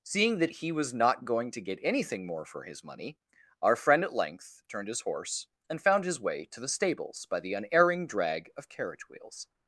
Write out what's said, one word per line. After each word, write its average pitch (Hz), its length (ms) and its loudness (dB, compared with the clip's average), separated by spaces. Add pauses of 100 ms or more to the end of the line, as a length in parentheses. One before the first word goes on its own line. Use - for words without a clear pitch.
Seeing 214 360 2
that 165 120 2
he 165 240 -4
was 147 220 -2
not 120 300 4
going 117 260 0
to 113 100 -10
get 92 220 -6
anything 151 420 -2
more 82 200 -6
for 69 180 -12
his 78 220 -14
money, 87 340 -12 (420)
our 113 160 6
friend 151 280 6
at - 100 -6
length 85 540 -4
turned 101 200 -8
his 120 120 -6
horse - 480 -6 (200)
and 160 140 -8
found 196 220 4
his 165 160 -4
way 80 260 -2
to - 140 -16
the 135 80 -6
stables - 600 -2
by 90 120 -2
the 92 120 -6
unerring 175 540 2
drag 82 500 -2
of - 120 -14
carriage 92 400 -10
wheels. - 400 -18 (180)